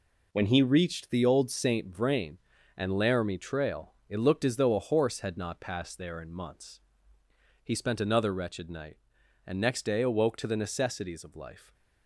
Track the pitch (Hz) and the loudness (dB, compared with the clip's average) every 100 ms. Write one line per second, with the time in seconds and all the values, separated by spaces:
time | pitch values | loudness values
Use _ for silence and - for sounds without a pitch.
0 | _ _ _ 101 104 131 131 147 175 - | _ _ _ 0 4 6 6 6 4 -2
1 | - 123 123 135 139 - 131 113 95 90 | -2 2 6 4 2 0 0 0 -4 -2
2 | 123 139 80 71 _ _ _ - 92 95 | 0 0 -4 -12 _ _ _ -6 -2 2
3 | 110 127 107 92 - 135 135 78 78 _ | 2 2 0 -4 -4 -2 -2 -4 -10 _
4 | _ 104 123 156 139 117 131 101 - 156 | _ 0 2 2 0 2 2 2 2 0
5 | 131 - 98 87 87 82 - 90 85 - | 0 -2 -8 -6 -8 -8 -10 -8 -10 -10
6 | 90 82 82 85 87 - - - _ _ | -10 -10 -10 -10 -10 -12 -20 -20 _ _
7 | _ _ _ _ _ _ - 113 127 110 | _ _ _ _ _ _ -6 -4 -2 -2
8 | 104 113 107 92 87 - 85 82 78 - | 2 4 2 -2 -6 -8 -10 -10 -12 -18
9 | _ _ _ _ - 95 113 131 - 107 | _ _ _ _ -6 0 0 0 -2 0
10 | 127 107 110 - 110 107 104 - 127 - | 2 2 2 0 -4 -2 -2 -2 -4 -4
11 | 92 82 80 78 65 - - _ _ _ | -8 -10 -14 -16 -16 -16 -20 _ _ _